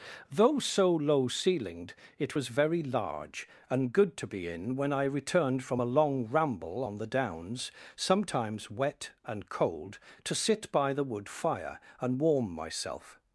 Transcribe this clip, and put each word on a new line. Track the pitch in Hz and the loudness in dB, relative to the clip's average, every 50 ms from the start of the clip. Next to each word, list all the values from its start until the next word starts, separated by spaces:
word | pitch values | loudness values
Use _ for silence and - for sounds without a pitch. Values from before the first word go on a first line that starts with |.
| - - - - - _ | -16 -16 -16 -16 -16 _
Though | 139 156 214 262 311 262 | 2 4 6 6 6 2
so | - - - - 190 180 170 | -2 0 2 4 6 6 4
low | 160 143 147 147 139 131 | 4 4 4 4 4 4
ceilinged | 120 - - - 190 185 156 110 90 85 85 87 87 - - - - _ | 2 -2 0 2 2 2 2 -2 -6 -8 -10 -12 -12 -14 -18 -20 -20 _
it | _ 151 127 - | _ -6 -2 -2
was | 156 127 | -4 -4
very | 120 117 139 147 156 165 175 156 | 0 2 2 2 2 2 -2 -2
large | 135 120 123 101 80 73 76 76 73 - - - _ - - - _ | 0 -2 -2 -2 -2 -4 -6 -8 -10 -12 -14 -14 _ -20 -20 -4 _
and | 131 131 131 123 | 0 0 0 2
good | 113 196 202 170 - | 4 4 4 4 2
to | - - | -8 -8
be | 107 110 98 87 | -6 -6 -6 -4
in | 85 85 82 90 117 131 | -4 -6 -6 -4 -4 -2
when | 135 139 143 143 | -2 -2 0 0
I | 135 139 | 0 0
returned | 139 139 143 135 - - 180 156 131 131 131 127 | 0 -2 -2 -4 2 2 4 4 4 0 0 0
from | - 131 120 | -2 0 0
a | 120 | 0
long | 123 123 147 156 147 139 131 117 | 4 4 4 4 4 2 -2 -2
ramble | 107 123 156 160 147 113 85 80 82 90 117 | 0 2 2 2 2 0 -4 -6 -6 -4 -4
on | 135 107 104 104 | -4 -4 -4 -6
the | 110 | -6
downs, | 107 131 131 131 104 82 80 85 95 120 123 - - - - - - - | -2 0 0 0 0 -4 -6 -8 -8 -8 -8 -8 -12 -12 -16 -20 -20 -10
sometimes | - - - 185 202 208 - - 135 113 107 107 107 - - | -8 2 2 4 2 2 0 -2 -2 -2 -2 -6 -8 -8 -10
wet | 104 110 135 147 - _ - - - _ _ | -4 -2 -2 -2 -2 _ -16 -16 -16 _ _
and | - 110 104 92 _ | -8 -8 -8 -8 _
cold, | - - 160 107 82 78 78 98 101 - - - - - _ | -2 0 0 0 0 -6 -10 -12 -14 -16 -20 -20 -20 -12 _
to | - 160 | -4 -4
sit | - - - 214 214 - - | 0 2 2 0 0 -2 0
by | - 156 139 139 139 | 0 2 2 2 2
the | 143 143 | 0 -2
wood | 135 113 104 101 - | -2 -2 -6 -6 -8
fire | - - - 165 139 95 80 67 71 - - - - - | -8 -2 0 0 0 0 -4 -10 -10 -12 -18 -20 -10 -4
and | - 123 127 131 | -2 -2 0 2
warm | 156 165 151 135 120 95 | 4 4 4 4 0 -2
myself. | 85 80 80 80 - - - 87 65 - - - - _ _ _ | -4 -8 -8 -8 -8 -6 -6 -6 -8 -8 -10 -18 -20 _ _ _